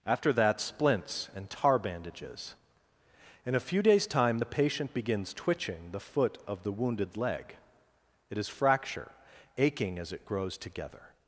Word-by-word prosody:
After 125 +6 +3
that 110 -3 +4
splints 120 - 0
and 95 0 -10
tar 140 -2 +4
bandages. 85 -6 -9 0.9
In 125 +1 0
a - - +4
few 185 +10 0
days' 210 -1 +7
time 120 - +3
the 120 - 0
patient 145 -1 0
begins 110 -6 -2
twitching 90 - -3
the 100 - -7
foot - - 0
of 100 -3 -6
the 105 - -2
wounded 110 -5 -2
leg; - - -3 0.8
it 100 - -7
is 105 -1 -2
fracture 135 -1 +1 0.5
aching 130 -10 +1
as 85 -1 -8
it - - -10
grows 95 -3 -3
together. - - -11
115 Hz, 155 wpm, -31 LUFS, 100-140 Hz, 0.9 s, days